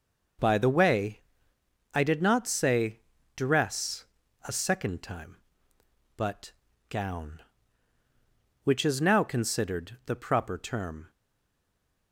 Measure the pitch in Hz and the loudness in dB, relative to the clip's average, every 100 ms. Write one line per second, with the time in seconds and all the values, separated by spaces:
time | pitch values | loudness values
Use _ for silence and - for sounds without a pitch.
0 | _ _ _ - 113 107 127 143 185 110 | _ _ _ -2 2 4 4 4 4 4
1 | 104 110 _ _ _ _ _ _ _ 143 | 0 -8 _ _ _ _ _ _ _ 0
2 | 143 156 190 240 226 - 143 120 113 110 | 2 2 2 2 0 0 2 4 0 -4
3 | _ _ _ - 131 151 110 - - - | _ _ _ -6 2 2 2 -4 -8 -10
4 | - _ _ _ - - - 185 107 87 | -14 _ _ _ -10 -6 -2 -2 -2 -6
5 | - 87 80 - _ _ _ _ _ _ | -10 -14 -14 -20 _ _ _ _ _ _
6 | _ - 107 - - _ _ _ _ 110 | _ -6 -6 -6 -18 _ _ _ _ -6
7 | 98 87 78 80 - _ _ _ _ _ | -4 -6 -10 -14 -20 _ _ _ _ _
8 | _ _ _ _ _ _ - 131 156 135 | _ _ _ _ _ _ 0 2 2 2
9 | 165 214 160 123 113 - 98 90 85 120 | 2 2 2 -2 -2 -2 -2 -4 -8 -16
10 | - 120 - 127 - 90 - 117 90 80 | -8 -8 0 -2 0 -10 -6 -6 -6 -10
11 | 87 _ _ _ _ _ _ _ _ _ | -18 _ _ _ _ _ _ _ _ _
12 | _ | _